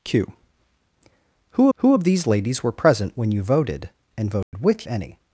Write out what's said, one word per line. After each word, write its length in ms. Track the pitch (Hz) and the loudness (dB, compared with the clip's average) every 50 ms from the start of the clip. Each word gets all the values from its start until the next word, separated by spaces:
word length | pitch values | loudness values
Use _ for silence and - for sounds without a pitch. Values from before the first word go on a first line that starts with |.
| _ | _
Q. 300 | - - 113 - - - _ _ _ _ _ _ _ _ _ _ _ _ _ _ _ _ _ _ _ _ _ _ _ | 0 0 0 0 -2 -8 _ _ _ _ _ _ _ _ _ _ _ _ _ _ _ _ _ _ _ _ _ _ _
Who 180 | - - 254 277 - | 0 2 4 4 4
who 180 | - - 262 277 | 4 4 4 4
of 100 | 233 170 | 4 2
these 220 | 180 190 185 165 | 2 0 2 2
ladies 380 | 117 107 104 98 117 127 - - | 0 0 0 0 -2 -6 -2 -4
were 80 | 120 | -4
present 400 | 107 - - 160 131 104 104 - - | -4 4 4 4 4 4 -2 -6 -4
when 160 | 123 117 107 | -4 -4 -2
you 100 | 104 101 | -2 -4
voted 480 | 95 98 131 156 147 - 73 69 - - _ _ _ _ _ | -2 0 0 0 0 -2 -6 -10 -12 -14 _ _ _ _ _
and 120 | - 107 101 | -6 -6 -4
voted 340 | 98 101 98 _ - 98 127 | -2 -4 -6 _ -10 -2 -2
with 240 | 202 220 - - | -2 -2 -2 -6
any? 340 | - 120 107 82 67 65 _ _ _ | -8 -8 -8 -8 -10 -14 _ _ _